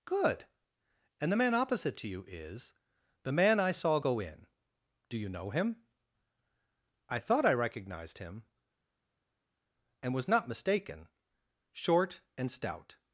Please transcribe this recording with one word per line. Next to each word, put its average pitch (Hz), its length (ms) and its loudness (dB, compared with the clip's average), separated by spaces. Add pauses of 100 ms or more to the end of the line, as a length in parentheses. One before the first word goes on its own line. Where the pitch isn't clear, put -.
"Good. 359 420 0 (720)
And 156 120 0
the 208 60 2
man 247 160 2
opposite 233 440 0
to - 100 -8
you 95 200 -6
is, 87 460 -12 (480)
"The 131 100 -4
man 196 280 4
I 185 120 2
saw 156 280 2
go 127 240 2
in." - 260 -10 (640)
"Do 117 80 -6
you 107 120 -4
know 90 220 -6
him?" 208 320 -2 (1300)
"I 120 100 -2
thought 277 260 4
I 180 80 6
recognized 95 680 -4
him, 98 260 -10 (1600)
and 127 140 -2
was 131 120 -2
not 220 200 4
mistaken. 110 600 -2 (640)
Short 180 500 2 (180)
and 127 120 -2
stout." - 440 -8 (180)